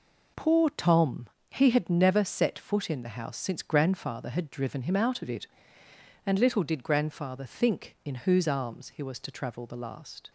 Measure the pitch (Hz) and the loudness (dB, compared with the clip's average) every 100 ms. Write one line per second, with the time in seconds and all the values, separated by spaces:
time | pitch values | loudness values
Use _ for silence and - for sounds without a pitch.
0 | _ _ _ - 320 330 320 - 175 165 | _ _ _ -4 2 4 4 2 4 6
1 | 151 117 123 _ _ - 269 233 180 175 | 4 -2 -12 _ _ 2 4 4 2 4
2 | 185 196 196 - - - - 208 - 139 | 4 4 -2 0 0 0 -4 -2 -2 -4
3 | 120 123 117 - - 175 - 151 165 190 | -4 -8 -8 -8 -6 -6 0 2 4 0
4 | 135 117 123 123 156 - 131 139 127 190 | -4 -6 -4 -4 -6 -4 -2 -2 -2 0
5 | 240 254 127 117 - _ _ - - - | 0 -2 -6 -8 -10 _ _ -20 -20 -20
6 | - _ - 196 254 233 147 151 - 147 | -20 _ -2 2 4 2 0 -4 2 2
7 | 151 - 139 131 139 - 240 202 - _ | 2 -4 -10 -8 -12 0 0 0 -8 _
8 | - 127 - 185 160 139 120 113 - - | -8 -4 2 2 2 -2 -4 -8 -16 -10
9 | 135 123 - - 131 123 120 123 117 113 | -10 -8 -12 -6 -8 -6 -10 -8 -10 -10
10 | 160 - - | -16 -18 -20